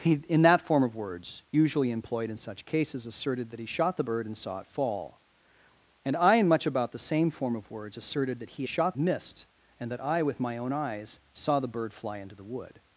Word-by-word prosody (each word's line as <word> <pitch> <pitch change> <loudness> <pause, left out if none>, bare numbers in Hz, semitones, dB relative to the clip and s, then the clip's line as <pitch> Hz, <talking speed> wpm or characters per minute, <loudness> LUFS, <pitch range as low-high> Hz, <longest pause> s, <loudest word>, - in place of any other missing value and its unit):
He, 165 -3 +4
in 160 -2 +5
that 170 +1 +9
form 155 -4 +4
of 120 -4 +1
words 95 -5 -9
usually 145 -4 +4
employed 115 0 -4
in 110 - -8
such 95 -3 -10
cases, 145 -6 -1
asserted 125 0 -3
that 115 - -12
he 115 - -9
shot 170 +10 0
the 150 - +1
bird 115 -4 -2
and 110 0 -8
saw 95 -3 -6
it - - -18
fall; - - -4 0.8
and 135 - 0
I, 180 +6 +7
in 215 -5 +5
much 160 -1 +5
about 130 -5 0
the 120 - -9
same 155 +7 +2
form 130 -5 -3
of 105 -2 -12
words, 105 0 -10
asserted, 125 +2 -2
that 115 - -12
he 135 - -7
shot 170 +6 0
missed, 175 +5 -2 0.3
and 120 0 -7
that 125 - -6
I, 160 +4 +1
with 140 -2 -1
my 120 -1 -2
own 125 +3 -3
eyes, 120 -7 -5
saw 145 -2 +1
the 130 - -3
bird 115 -2 -6
fly 105 -2 -8
into 100 +1 -13
the 100 -1 -19
wood. 120 +4 -11
125 Hz, 230 wpm, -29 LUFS, 115-150 Hz, 0.8 s, that